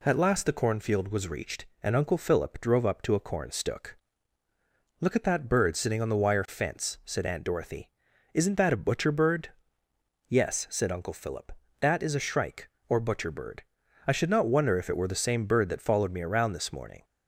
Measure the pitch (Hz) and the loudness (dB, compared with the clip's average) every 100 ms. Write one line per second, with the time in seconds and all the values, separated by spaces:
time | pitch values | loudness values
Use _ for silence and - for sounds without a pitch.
0 | - 139 180 196 - - 117 107 - 101 | 2 2 2 2 0 0 0 0 0 0
1 | 95 104 92 73 - - - _ 104 120 | 0 -4 -4 -8 -8 -12 -12 _ 0 0
2 | 147 180 - 131 69 - 117 123 117 - | 2 0 4 4 4 -4 2 4 4 -2
3 | - 101 - 82 62 - - - - - | 0 0 0 -6 -6 -6 -6 -6 -14 -20
4 | _ _ _ _ _ _ _ _ _ _ | _ _ _ _ _ _ _ _ _ _
5 | 165 226 - 175 123 123 92 - 117 110 | -2 0 0 -2 2 4 4 2 -2 -2
6 | 113 104 101 104 95 - 87 - - - | 0 2 4 2 0 -4 -4 -4 -8 -8
7 | - - 92 85 80 87 80 - - _ | -8 -4 -4 -4 -4 -4 -6 -12 -14 _
8 | _ _ _ 160 180 202 185 117 82 117 | _ _ _ 0 2 2 2 2 0 2
9 | 156 147 160 170 - _ _ _ _ _ | 0 2 2 0 -8 _ _ _ _ _
10 | _ _ _ 123 - - - - 98 90 | _ _ _ 2 2 -2 -6 -2 -2 -2
11 | 87 - - 67 - - _ _ 143 165 | -8 -10 -10 -10 -12 -18 _ _ 0 0
12 | 160 143 - 143 113 - - _ _ 117 | -2 -4 -2 -2 -2 -8 -20 _ _ 0
13 | 113 104 82 76 64 - _ _ _ _ | 0 -2 -4 -6 -10 -12 _ _ _ _
14 | - 139 170 220 117 139 143 90 - 82 | -2 0 2 2 4 2 4 0 0 -2
15 | 92 92 - 120 104 117 92 80 - 110 | -2 -2 -2 -2 2 2 2 -2 2 2
16 | 98 90 85 110 117 80 - 69 57 50 | 2 -2 -2 0 0 -2 -8 -8 -12 -16
17 | _ _ | _ _